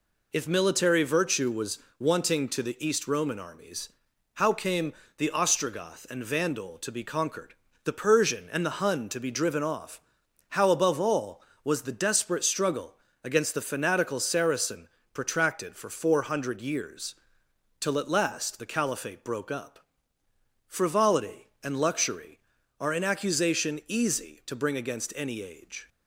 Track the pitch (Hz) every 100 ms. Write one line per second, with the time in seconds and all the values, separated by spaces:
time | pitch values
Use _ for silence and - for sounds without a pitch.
0 | _ _ _ 156 147 180 190 - 180 170
1 | 143 160 185 - 127 110 104 - _ _
2 | 139 175 170 160 131 - 120 123 156 143
3 | - 147 151 107 87 80 80 87 - _
4 | _ _ _ - 208 208 190 180 160 -
5 | - - 151 151 175 - 135 101 82 -
6 | - 127 110 147 175 120 95 82 - 117
7 | 113 156 160 - - - _ _ - -
8 | 202 226 175 113 87 160 165 - 202 165
9 | 104 127 127 120 165 147 151 135 82 -
10 | _ _ _ _ _ 185 196 160 185 147
11 | 208 190 101 87 _ _ 139 147 139 113
12 | 196 208 - 175 - - 190 127 85 _
13 | _ _ 131 151 151 143 - 139 156 185
14 | 165 135 - 170 165 131 - 92 85 _
15 | _ - 131 165 160 - 90 - - -
16 | 160 151 127 151 127 101 127 147 80 76
17 | - - _ _ _ _ _ _ 156 139
18 | 135 185 165 107 - - 117 160 143 123
19 | 117 90 - 110 101 143 82 - _ _
20 | _ _ _ _ _ _ _ - 180 190
21 | 220 165 101 - _ _ 139 135 156 165
22 | - 90 76 76 _ _ _ _ 147 160
23 | 190 196 202 151 170 156 156 151 - 220
24 | 233 - 80 76 - 127 147 139 123 120
25 | - 139 139 113 92 80 - - - _